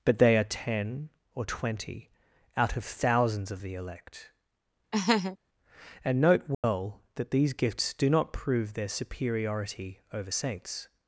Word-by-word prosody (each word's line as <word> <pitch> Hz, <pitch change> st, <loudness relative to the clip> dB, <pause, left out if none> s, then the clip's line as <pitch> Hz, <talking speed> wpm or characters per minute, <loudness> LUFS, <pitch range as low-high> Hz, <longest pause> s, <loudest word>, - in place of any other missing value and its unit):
But 125 Hz, -3 st, +4 dB
they 115 Hz, -1 st, +9 dB
are 110 Hz, -, +5 dB
ten 115 Hz, +6 st, -4 dB, 0.3 s
or 120 Hz, -3 st, -4 dB
twenty 110 Hz, 0 st, -5 dB, 0.5 s
out -, -, +2 dB
of -, -, -4 dB
thousands 115 Hz, -5 st, +2 dB
of 100 Hz, -1 st, -8 dB
the 95 Hz, -1 st, -8 dB
elect! 90 Hz, -, -12 dB, 1.7 s
"And 130 Hz, 0 st, +2 dB
note 175 Hz, +2 st, +6 dB
well 105 Hz, -7 st, -2 dB
that 120 Hz, 0 st, -5 dB
these 140 Hz, +1 st, +4 dB
gifts 120 Hz, -4 st, 0 dB
do 140 Hz, -3 st, +2 dB
not 160 Hz, +2 st, +3 dB
prove 115 Hz, -6 st, -1 dB
their 105 Hz, -2 st, -4 dB
superiority 105 Hz, -3 st, -4 dB
over 100 Hz, -2 st, -7 dB
Saints. 95 Hz, -, -4 dB
110 Hz, 135 wpm, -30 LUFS, 100-130 Hz, 1.7 s, they